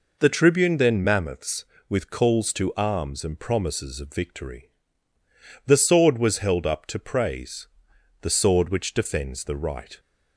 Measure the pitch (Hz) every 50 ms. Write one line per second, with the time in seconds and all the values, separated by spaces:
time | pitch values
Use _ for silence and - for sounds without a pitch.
0 | _ _ _ _ 147 143 - - 160 170 165 180 180 175 170 139 131 120 117 101
1 | 90 98 104 98 85 71 65 _ - - - - - _ _ _ _ _ 101 98
2 | - _ - - 120 120 117 113 104 - - - 95 90 - - 104 107 104 90
3 | 76 69 69 - - 80 78 - - - 120 113 90 80 - - 69 67 64 73
4 | 73 71 - 90 87 _ _ - - 65 62 62 _ _ _ _ _ _ _ _
5 | _ _ _ _ _ _ _ _ - - - - _ - 139 139 - - 175 170
6 | 165 160 131 113 117 113 98 - 101 101 90 87 78 78 78 - _ - - -
7 | _ - - 131 117 78 65 64 62 - - - - _ _ _ _ _ _ _
8 | _ _ _ _ - 82 - - - 101 92 90 87 82 95 90 - - - -
9 | - - - 80 69 65 65 - - - 73 71 80 78 71 62 - - - _
10 | _ _ _ _ _ _ _